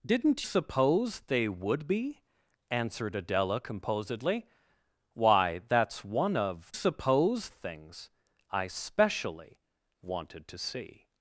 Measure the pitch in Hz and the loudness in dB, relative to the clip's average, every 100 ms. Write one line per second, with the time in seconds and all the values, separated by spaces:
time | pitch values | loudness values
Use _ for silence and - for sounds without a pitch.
0 | - 233 311 - - 190 - - 131 175 | 2 2 4 2 0 0 0 2 4 4
1 | 240 - - 127 110 90 98 139 147 208 | 0 -6 -2 0 0 -2 -2 -2 0 -2
2 | 269 285 _ _ _ _ _ 120 117 - | -2 -8 _ _ _ _ _ -2 -2 -4
3 | 110 98 87 95 95 113 - 104 - 107 | -4 -4 0 2 2 0 -4 -8 -2 -4
4 | 107 113 139 226 - _ _ _ _ _ | -4 -4 -2 -4 -6 _ _ _ _ _
5 | _ - 113 101 87 87 - 120 110 - | _ 2 6 6 6 -2 2 2 2 -4
6 | 101 110 190 156 98 87 - - 190 - | -6 -2 0 0 -2 -4 -12 -2 -2 0
7 | 131 135 180 240 - _ 90 80 78 - | 2 4 4 0 -8 _ -8 -8 -14 -18
8 | - _ _ _ _ 98 92 - - - | -20 _ _ _ _ -4 -4 -8 -6 2
9 | 208 - 104 80 80 - _ _ _ _ | 2 2 -6 -8 -16 -20 _ _ _ _
10 | 90 90 78 82 78 90 - 127 104 - | -6 -6 -6 -12 -14 -10 -8 -8 -12 -18
11 | _ _ | _ _